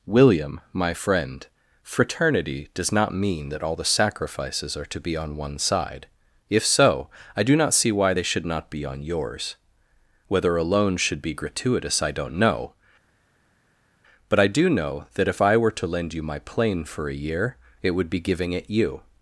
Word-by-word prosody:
William, 105 - +6
my 85 -2 -1
friend, 65 -4 -1 0.4
fraternity 70 +1 0
does 90 - -1
not 105 -1 +2
mean 90 -7 -3
that 75 +1 -8
all 80 +1 -3
the - - -8
sacrifices - - 0
are - - -8
to - - -8
be 85 -1 -4
on 80 -2 -7
one 70 -1 -9
side; - - -1 0.4
if - - +2
so, - - +5 0.3
I - - +3
do 140 - +6
not 155 -1 +3
see 115 - +6
why 95 -2 +3
they 90 -1 0
should 85 - -1
not 80 -2 -5
be 75 -2 -7
on 70 0 -8
yours. 85 +3 -5 0.7
Whether 85 - +2
a 85 - +1
loan 100 +1 +2
should 75 -5 0
be 80 - -4
gratuitous - - -1
I - - -1
don't - - -7
know; - - +1 1.5
but 105 - +2
I 100 - +8
do 155 - +3
know 75 - -2
that - - +1
if - - -3
I 100 +2 +6
were 115 -1 +3
to 90 - -4
lend 85 -2 -4
you 80 -1 -6
my 75 -2 -6
plane 100 -4 -2
for 75 -1 -7
a 70 - -6
year 75 +4 -3 0.3
it 95 - +2
would 90 -1 -1
be 95 +1 -3
giving 90 0 -2
it 90 - -6
you. 110 +1 0
85 Hz, 190 wpm, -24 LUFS, 75-100 Hz, 1.5 s, I